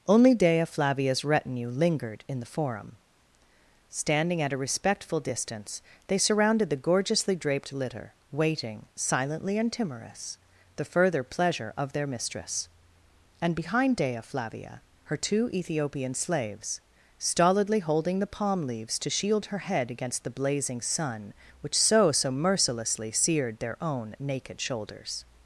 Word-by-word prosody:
Only 240 +7 +9
Dea 170 -7 +5
Flavia's 140 -4 0
retinue 130 -5 0
lingered 130 -6 -1
in 135 -3 -6
the 120 - -9
Forum. 120 - -5 1.0
Standing 160 +2 +1
at 140 -1 -1
a - - -1
respectful 165 +6 0
distance 115 -7 -6 0.2
they 195 - +1
surrounded 215 +1 +4
the - - +2
gorgeously 190 - +2
draped 145 -5 -3
litter, 130 -6 -7 0.2
waiting, 140 -6 -2
silently 160 +10 -1
and 230 +1 +1
timorous, 135 - -7 0.4
the 150 - -4
further 175 -4 +3
pleasure 140 -6 -1
of 140 0 -4
their 145 -1 -2
mistress; 120 -7 -4 0.7
and 170 0 0
behind 245 +10 +2
Dea 125 - -2
Flavia - - -8 0.2
her 150 - -4
two 215 +10 0
Ethiopian 150 -7 -3
slaves, 130 - -3 0.4
stolidly 200 +5 +4
holding 160 -1 0
the 200 +1 -1
palm 200 -3 -2
leaves 115 -3 -3
to 145 - -4
shield 205 +6 +1
her 200 0 -5
head 155 -8 -2
against 125 -1 -4
the - - -7
blazing 135 -1 -2
sun 115 -5 -2 0.3
which 145 - -1
so 220 -6 +7
so 135 0 +3
mercilessly 130 - +1
seared 125 -3 +2
their 115 -2 -6
own 125 -10 -5
naked 135 -2 -7
shoulders. 60 +1 -6
145 Hz, 140 wpm, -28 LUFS, 125-180 Hz, 1.0 s, Only